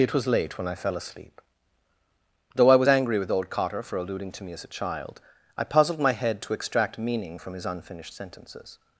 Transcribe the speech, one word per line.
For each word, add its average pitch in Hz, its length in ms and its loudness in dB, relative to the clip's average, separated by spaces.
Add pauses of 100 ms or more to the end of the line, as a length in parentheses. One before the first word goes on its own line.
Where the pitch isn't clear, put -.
It 127 140 0
was 127 100 0
late 104 320 0
when 92 100 -4
I 90 60 -4
fell 90 240 -4
asleep. - 420 -12 (1160)
Though 127 140 8
I 131 60 12
was 131 140 6
angry 131 320 4
with 98 140 -2
old 95 160 0
Cotter 101 340 -2
for - 140 -6
alluding 95 340 -6
to - 140 -12
me 90 80 -10
as 82 100 -12
a - 60 -18
child, 82 520 -6 (360)
I 117 80 -2
puzzled 156 340 4
my 139 140 2
head 110 300 -2
to - 100 -4
extract 107 460 -2
meaning 110 380 -4
from 92 180 -10
his 90 120 -8
unfinished 87 480 -8
sentences. - 640 -16 (240)